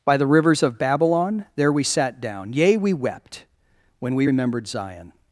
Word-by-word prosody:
By 140 0 +3
the 140 0 0
rivers 160 +1 +4
of 125 -7 0
Babylon, 170 +9 0
there 145 0 +2
we 145 -1 0
sat 130 -2 -1
down, 105 -2 -10
yea, 170 +9 +4
we 200 -2 0
wept, 130 -8 -7 0.5
when 125 +1 -4
we 135 +1 +2
remembered 125 -5 0
Zion. 90 -3 -10
140 Hz, 180 wpm, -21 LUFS, 120-160 Hz, 0.5 s, rivers